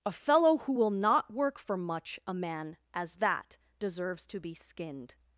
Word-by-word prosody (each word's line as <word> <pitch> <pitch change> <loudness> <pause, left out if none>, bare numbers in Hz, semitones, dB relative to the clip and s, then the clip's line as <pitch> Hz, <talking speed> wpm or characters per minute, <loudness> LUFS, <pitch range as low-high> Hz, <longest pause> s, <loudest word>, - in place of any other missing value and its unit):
A 205 - -2
fellow 315 - +6
who 270 -1 -3
will 225 -5 +3
not 210 +2 +4
work 280 +2 0
for 200 -3 -4
much 165 -2 -5
a 190 - -5
man 165 -3 -6 0.2
as 175 -1 -4
that - - 0 0.2
deserves 180 -3 -4
to 200 - -8
be 170 -2 -10
skinned." 145 - -10
185 Hz, 180 wpm, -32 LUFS, 165-215 Hz, 0.2 s, fellow